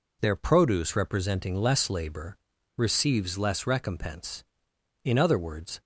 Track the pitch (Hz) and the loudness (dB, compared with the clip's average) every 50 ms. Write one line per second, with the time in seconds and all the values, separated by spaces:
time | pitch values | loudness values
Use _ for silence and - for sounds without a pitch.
0 | _ _ _ _ - 107 101 - - - 156 180 175 127 101 87 82 - - 107 | _ _ _ _ 0 0 0 0 2 4 6 6 6 6 4 0 0 0 0 -2
1 | 95 - - 98 90 98 98 92 - 95 92 95 107 123 139 - - - 98 87 | -2 0 -2 -2 0 0 -2 -2 -2 -2 -2 0 0 2 2 2 0 -2 -2 -4
2 | 80 76 76 - - 98 98 _ _ _ _ _ _ _ _ - 120 104 - - | -4 -6 -8 -10 -12 -12 -14 _ _ _ _ _ _ _ _ -2 0 0 2 0
3 | - 147 131 110 95 90 90 98 104 104 98 - - 127 127 127 - 107 87 80 | 2 2 0 0 -2 -2 -4 -2 0 0 0 -2 -2 -2 -2 -2 -2 -4 -6 -4
4 | - 85 82 85 - - - - - _ _ _ _ _ _ _ _ _ _ _ | -6 -8 -8 -10 -12 -12 -12 -14 -16 _ _ _ _ _ _ _ _ _ _ _
5 | _ 135 117 127 165 175 147 95 85 82 78 80 85 - - - _ | _ 0 2 4 4 4 2 2 0 -4 -8 -10 -10 -12 -14 -14 _